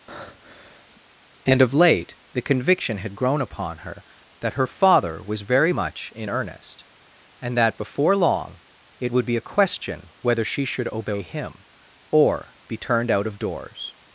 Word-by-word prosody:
And 130 0 +6
of 130 0 +6
late 170 +3 +4 0.2
the 125 - -1
conviction 130 - +1
had 100 +1 -8
grown 130 +6 +1
upon 90 -10 -6
her - - -13 0.4
that - - -3
her 130 -1 +1
father 90 - +3
was 105 0 -5
very 130 - +4
much 180 - -3
in - - -7
earnest, - - -6 0.6
and 120 0 -5
that 115 -2 +4
before 140 - +1
long 180 -4 0 0.4
it 125 -1 -3
would 125 0 +2
be 120 -1 0
a 115 - -5
question 180 - 0
whether 120 -2 +1
she 140 +4 -1
should 125 -1 -2
obey 105 -2 -4
him, 85 - -9 0.5
or - - +3
be - - -6
turned 120 0 0
out 100 +2 +2
of 100 -2 -6
doors. - - -7
120 Hz, 155 wpm, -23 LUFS, 105-135 Hz, 0.6 s, And